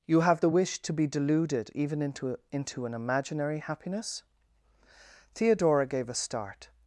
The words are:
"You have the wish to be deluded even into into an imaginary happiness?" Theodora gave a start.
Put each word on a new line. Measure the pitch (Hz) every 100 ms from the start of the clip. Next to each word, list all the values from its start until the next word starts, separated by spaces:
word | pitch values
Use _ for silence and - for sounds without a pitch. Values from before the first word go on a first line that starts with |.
| -
"You | 160
have | 170 165
the | 170
wish | 170 185 -
to | -
be | 156 147
deluded | 147 143 156 165 131 107
even | - 147 151
into | 143 139 131 123 _
into | 143 139 - 120
an |
imaginary | 117 117 131 135 156 147 151
happiness?" | - 156 180 196 220 - _ _ _ _ _ _ _ - - - _
Theodora | - 226 214 165 147 135
gave | 131 120
a |
start. | 120 - 120 98 - - _